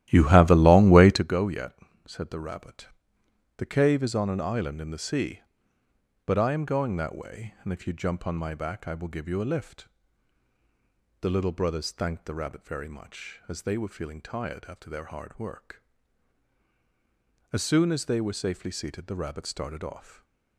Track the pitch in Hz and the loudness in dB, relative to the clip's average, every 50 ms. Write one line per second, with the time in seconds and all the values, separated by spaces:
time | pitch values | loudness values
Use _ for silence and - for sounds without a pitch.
0 | _ - - 90 78 73 95 90 85 82 90 82 80 82 87 95 104 98 87 87 | _ 6 6 6 8 10 8 8 10 10 8 8 10 10 10 10 10 10 10 12
1 | 92 98 - - 87 80 92 87 101 101 82 - 64 65 _ _ - _ _ _ | 12 10 8 4 -4 -2 -2 -2 -2 -4 -4 -8 -10 -12 _ _ -20 _ _ _
2 | _ - - - 85 82 - 82 78 78 85 90 - - - - - - - _ | _ -20 -12 -12 -12 -10 -10 -10 -10 -10 -12 -14 -14 -18 -20 -20 -20 -20 -20 _
3 | _ _ _ _ _ _ _ _ _ _ _ - 95 - - 139 143 147 147 139 | _ _ _ _ _ _ _ _ _ _ _ -10 -10 -4 0 2 4 4 4 2
4 | 135 117 - 110 104 101 95 95 80 90 113 120 92 71 73 78 78 78 78 78 | -2 -2 -2 -2 -2 -2 -2 -2 -4 -4 -4 -4 -4 -6 -6 -8 -10 -10 -10 -10
5 | - - - 143 101 67 - - _ _ _ _ _ _ _ _ _ _ _ _ | -8 -6 -4 -4 -4 -6 -8 -14 _ _ _ _ _ _ _ _ _ _ _ _
6 | _ _ _ _ _ - 95 98 110 127 147 156 151 139 139 139 139 123 95 85 | _ _ _ _ _ -2 0 0 0 0 -2 -4 -4 -2 -2 -2 -2 -2 -2 -4
7 | 80 - - - - - - - 113 107 - _ - 101 90 - - 92 85 82 | -4 -6 -8 -12 -14 -14 -14 -14 -16 -16 -18 _ -8 -8 -8 -6 -6 -8 -8 -4
8 | - 90 87 87 - 90 85 82 82 78 80 76 78 78 95 - - 85 82 80 | -4 -4 -4 -4 -6 -6 -6 -4 -6 -8 -8 -8 -8 -8 -8 -10 -10 -10 -10 -8
9 | 87 85 80 80 76 87 87 95 107 127 170 143 - - - - - _ _ _ | -10 -10 -10 -10 -8 -6 -4 -4 -4 -2 -4 -4 -6 -10 -20 -20 -20 _ _ _
10 | _ _ _ _ _ _ _ _ _ _ _ _ _ _ _ _ _ _ _ _ | _ _ _ _ _ _ _ _ _ _ _ _ _ _ _ _ _ _ _ _
11 | _ _ _ _ - 95 90 98 92 92 82 - 92 85 80 80 78 - - - | _ _ _ _ -4 -2 -2 0 -2 -2 -2 -2 -4 -4 -4 -4 -8 -10 -8 -6
12 | - 87 82 82 _ - 78 80 78 67 - - _ - 80 71 73 76 76 71 | -6 -6 -6 -6 _ -10 -10 -8 -10 -10 -12 -16 _ -12 -10 -10 -10 -12 -16 -18
13 | - - - - - - - - _ - 87 - - 101 101 117 113 95 - - | -20 -20 -20 -18 -18 -18 -20 -20 _ -14 -14 -8 -6 -6 -4 -4 -6 -8 -8 -10
14 | 82 73 76 78 - - - 117 120 82 - - - - 87 _ - - 76 76 | -10 -10 -10 -16 -14 -12 -10 -10 -8 -10 -10 -12 -16 -18 -20 _ -16 -12 -12 -12
15 | 80 - 80 73 - - - - 113 98 - - _ _ - _ _ _ _ _ | -12 -12 -14 -14 -14 -14 -14 -12 -12 -12 -12 -14 _ _ -20 _ _ _ _ _
16 | _ _ _ _ _ _ _ _ _ _ _ _ _ _ _ _ _ _ _ _ | _ _ _ _ _ _ _ _ _ _ _ _ _ _ _ _ _ _ _ _
17 | _ _ _ _ _ _ _ _ _ _ - 110 - - 151 160 170 170 165 139 | _ _ _ _ _ _ _ _ _ _ -6 -6 -2 0 2 2 2 2 -2 -4
18 | - - 120 117 110 104 98 - - 95 90 - - 92 - - - 76 - - | -4 -4 -4 -2 -2 -4 -6 -4 -4 -4 -6 -4 -8 -10 -10 -8 -10 -10 -12 -12
19 | 82 - 101 90 80 71 71 80 - - - - 73 71 78 78 - 73 60 - | -12 -10 -8 -8 -8 -8 -8 -10 -12 -12 -10 -10 -10 -10 -10 -10 -12 -12 -12 -14
20 | - - - - _ _ _ _ _ _ _ | -20 -20 -20 -20 _ _ _ _ _ _ _